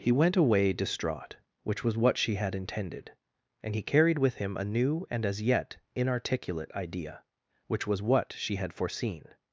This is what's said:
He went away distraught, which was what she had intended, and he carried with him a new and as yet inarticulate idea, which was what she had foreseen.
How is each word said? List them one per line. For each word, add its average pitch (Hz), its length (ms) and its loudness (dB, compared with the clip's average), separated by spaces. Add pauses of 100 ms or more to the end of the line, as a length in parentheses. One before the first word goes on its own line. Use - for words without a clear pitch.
He 123 100 2
went 156 240 4
away 104 380 6
distraught, - 640 -4 (300)
which - 180 -2
was 113 140 2
what 117 200 4
she 107 200 -2
had 98 180 -2
intended, 95 560 -6 (500)
and 107 140 -6
he 104 80 -2
carried 160 340 4
with 131 180 2
him 98 200 -4
a 95 80 -4
new 127 480 0
and 113 140 -2
as 101 160 -2
yet 107 340 0 (180)
inarticulate 123 800 -2
idea, 87 480 -6 (460)
which - 180 -2
was 101 160 0
what 117 300 2
she - 240 -4
had 90 180 -4
foreseen. 92 520 -4 (280)